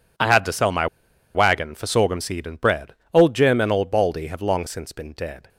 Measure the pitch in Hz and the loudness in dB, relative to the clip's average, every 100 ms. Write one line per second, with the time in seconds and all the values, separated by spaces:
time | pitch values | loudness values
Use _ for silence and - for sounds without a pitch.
0 | _ _ 110 113 92 - 107 87 82 _ | _ _ 2 2 2 -2 -2 0 -4 _
1 | _ _ _ 92 101 90 78 76 - 117 | _ _ _ 2 2 2 -4 -10 -2 0
2 | 98 90 - 90 82 80 117 80 69 _ | 0 -2 -6 -8 -10 -2 -2 -2 -8 _
3 | _ 165 165 117 139 123 107 101 92 107 | _ 4 4 4 2 4 2 0 0 0
4 | 92 82 80 87 101 92 87 - 76 - | 0 -2 -10 -6 -2 -2 -4 -12 -14 -14
5 | 78 78 82 65 _ | -16 -10 -12 -12 _